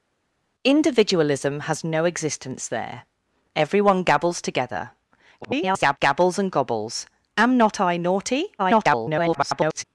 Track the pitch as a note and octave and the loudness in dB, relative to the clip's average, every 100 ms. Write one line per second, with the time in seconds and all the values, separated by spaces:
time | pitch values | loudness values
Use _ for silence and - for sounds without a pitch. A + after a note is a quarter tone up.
0 | _ _ _ _ _ _ B3+ C#4+ D#4 B3 | _ _ _ _ _ _ 2 4 4 2
1 | G#3+ F3 D3 C#3 C#3+ D3 D3 D#3 E3 D#3+ | 2 2 2 0 -2 -4 -6 -4 -2 0
2 | E3+ E3 D#3 - C3 - - A#2 - B2 | -2 -2 -6 -6 -10 -12 -8 -8 -8 -14
3 | _ _ _ _ _ - D3+ G3+ G3+ F#3 | _ _ _ _ _ -2 0 2 4 2
4 | E3+ D3 F3 E3+ - C#3+ B2+ F2 G#2+ _ | 2 2 0 -2 -4 -4 -4 -6 -10 _
5 | _ _ _ _ - C4+ F#3 G3 C#3+ C#3 | _ _ _ _ -6 -4 -2 0 0 2
6 | C#3+ C#3+ F3+ F3 F#3+ D#3 C3 A2+ G#2+ - | 0 2 2 2 -2 -2 -2 -4 -6 -10
7 | - _ _ - A#3+ B3+ G#3+ - F3+ F3 | -12 _ _ 0 2 4 2 2 -2 0
8 | F3 F#3+ - C4 G4 - F#3 G#3 D#3+ C3 | 0 -2 -2 -4 -4 -2 2 4 4 0
9 | A2+ D#3 E3+ E3 C#3+ - D#3 - - | 0 0 0 0 -2 0 -2 -2 -14